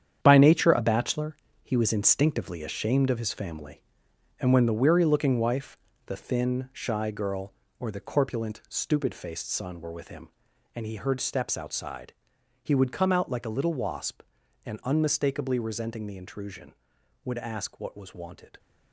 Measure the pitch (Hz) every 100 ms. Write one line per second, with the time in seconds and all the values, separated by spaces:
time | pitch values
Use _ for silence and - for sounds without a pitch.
0 | _ _ 139 143 143 170 170 - 113 110
1 | - - 151 - _ _ _ 123 113 107
2 | 101 - 151 143 92 85 78 - 110 135
3 | 131 117 113 - 92 78 73 - _ _
4 | _ _ _ _ 127 127 117 110 139 175
5 | 165 147 143 123 117 135 - - _ _
6 | - 98 - 123 123 127 127 - - 107
7 | 107 104 101 95 98 _ _ _ 120 98
8 | - 147 135 117 110 107 _ - - 147
9 | 139 - 87 80 - - 92 87 85 82
10 | - 90 82 _ _ _ _ 120 110 110
11 | 135 131 - 131 123 - 76 - 76 65
12 | 64 _ _ _ _ _ - 139 131 -
13 | 190 180 - 123 117 110 165 147 101 76
14 | - - - _ _ _ - 107 127 156
15 | 151 - 143 139 131 127 113 110 113 110
16 | 104 95 90 - 101 - 71 _ _ _
17 | _ _ 131 120 117 110 - - 104 -
18 | 98 90 85 87 - - _ _ _